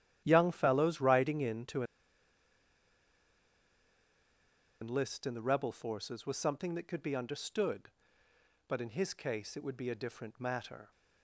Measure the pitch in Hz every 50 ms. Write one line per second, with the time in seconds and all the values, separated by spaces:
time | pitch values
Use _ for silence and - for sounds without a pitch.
0 | _ _ _ _ _ 143 156 165 170 180 165 - - 139 131 135 156 170 160 -
1 | 135 131 131 127 131 147 151 151 139 117 110 113 120 - - 139 123 - _ _
2 | _ _ _ _ _ _ _ _ _ _ _ _ _ _ _ _ _ _ _ _
3 | _ _ _ _ _ _ _ _ _ _ _ _ _ _ _ _ _ _ _ _
4 | _ _ _ _ _ _ _ _ _ _ _ _ _ _ _ _ 117 113 123 139
5 | 131 - - - - 135 123 117 110 127 139 135 131 120 - - - 117 110 104
6 | - - 123 110 - 139 135 - - 156 143 - - 175 170 170 170 - 180 156
7 | - 156 139 127 123 113 147 - - - _ 220 202 165 107 98 _ - _ _
8 | _ _ _ _ _ _ _ _ _ _ _ _ _ _ 135 120 120 117 104 156
9 | 190 - - - - 143 113 107 101 - - 151 147 139 131 120 131 123 117 104
10 | 123 120 - - 120 107 - - 127 123 123 120 - - 123 - 107 - _ _
11 | _ _ _ _